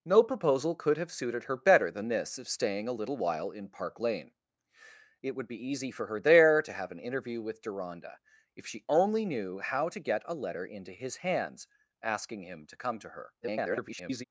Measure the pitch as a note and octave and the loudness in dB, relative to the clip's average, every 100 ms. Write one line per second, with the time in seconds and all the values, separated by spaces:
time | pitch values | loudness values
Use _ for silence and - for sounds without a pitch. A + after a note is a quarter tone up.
0 | D#3+ G3+ A#3 B3+ D#3+ C3+ D#3 E3 D3+ D3+ | 8 6 8 2 4 4 2 0 0 0
1 | E3 - B2 A#2 - B2+ F#3+ E3+ F2+ F#2 | -2 -4 -4 -4 -4 2 8 8 6 -2
2 | A2+ A2 D#2+ - B2 - A#2 G2+ A2 A#2+ | -2 -2 -2 -10 -8 -2 0 0 -4 -4
3 | G#2+ C#3 E2+ D#2+ F#2 G2 G2 - F2 - | -4 -2 -2 -2 -4 -8 -14 -8 -8 -2
4 | A#2 G2 C#2+ _ _ _ _ _ - - | -2 -2 -8 _ _ _ _ _ -20 -20
5 | _ _ C3 B2 A2+ A2+ B2+ C#3 C3 G#2+ | _ _ -8 -6 -8 -8 -6 -6 -6 -6
6 | G#2 G#2+ C#3+ E3 D#3+ D#3 - G2 F#2 F2 | -6 0 8 10 10 6 2 -6 -8 -6
7 | A#2+ C3 A#2+ A#2 A2 G#2+ A2+ G2 F2+ E2+ | -6 -6 -4 -6 -6 -6 -8 -6 -6 -10
8 | - - _ _ _ - - A#2 - D3+ | -14 -18 _ _ _ -16 -14 -12 2 2
9 | G3+ A3 G#3+ B2+ F#2+ F#2+ - C3+ E3 G3+ | 4 0 -2 -4 -4 -6 -4 -2 -2 -4
10 | C#3+ G#2+ - E3 G#2 - - - F#2 F#2 | -2 -2 -2 -6 -6 -6 -8 -12 -14 -10
11 | B2+ - F#3 D#3 E2 C2 - _ _ _ | -10 -6 -2 -2 -4 -10 -20 _ _ _
12 | A2+ G#2+ - G#2+ F2 E2+ D2+ - B2 A2+ | -4 -4 -6 -12 -12 -14 -16 -8 -8 -6
13 | - - - _ - A2 F#2+ - - A2+ | -10 -14 -16 _ -6 -4 -2 -4 -6 -12
14 | F2+ A#2 B2+ | -8 -8 -6